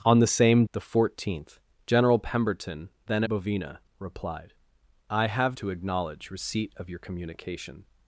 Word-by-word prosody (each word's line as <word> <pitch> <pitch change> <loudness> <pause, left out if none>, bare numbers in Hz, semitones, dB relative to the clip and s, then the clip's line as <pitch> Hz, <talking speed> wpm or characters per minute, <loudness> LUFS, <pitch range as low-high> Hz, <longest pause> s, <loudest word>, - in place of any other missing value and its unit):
On 115 +1 +8
the 115 0 +7
same 115 +3 +7
the - - -4
fourteenth, 100 -8 -2 0.3
General 120 -1 +6
Pemberton, 100 -7 -3 0.2
then 110 -2 0
Bovina, 105 -3 -3 0.2
replied: - - -10 0.5
"I 110 +1 +1
have 130 +3 +1
to 100 -6 -6
acknowledge 90 -4 -5
receipt 105 +3 -4
of 90 - -11
your 90 -1 -10
communication. 90 -1 -10
105 Hz, 135 wpm, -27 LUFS, 90-115 Hz, 0.5 s, On